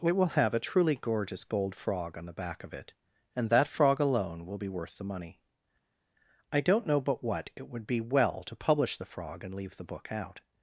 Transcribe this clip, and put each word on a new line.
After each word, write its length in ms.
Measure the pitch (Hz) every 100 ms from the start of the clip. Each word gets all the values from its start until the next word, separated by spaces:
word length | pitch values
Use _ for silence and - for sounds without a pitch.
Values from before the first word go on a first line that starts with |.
It 120 | 170
will 220 | 190 180 -
have 180 | 113
a 40 | 117
truly 360 | - 185 170
gorgeous 480 | 139 120 113 101 92
gold 320 | - 104 98
frog 420 | - - 95 85 85
on 80 |
the 80 | 85
back 300 | 85 87 82
of 100 | 78
it, 200 | 69 - _ _ _ _
and 160 | - 113
that 160 | 117 143
frog 320 | - 143 139
alone 480 | 143 123 90 85 85
will 100 | 101
be 120 | 98
worth 280 | 92 85 -
the 60 |
money. 380 | 98 92 85 - _ _ _ _ _ _ _ _ _ _ _
I 80 | 147
don't 260 | 143 214 165
know 140 | 147
but 240 | 135 127
what 260 | 120 87 - -
it 100 | -
would 180 | 120
be 140 | 107 120
well 460 | 113 135 107 95
to 100 | -
publish 420 | - - 151 127 -
the 80 |
frog 380 | - - 82 82
and 100 | 95
leave 220 | 95 95
the 100 | -
book 280 | 82 90 -
out. 280 | 110 90 - _ _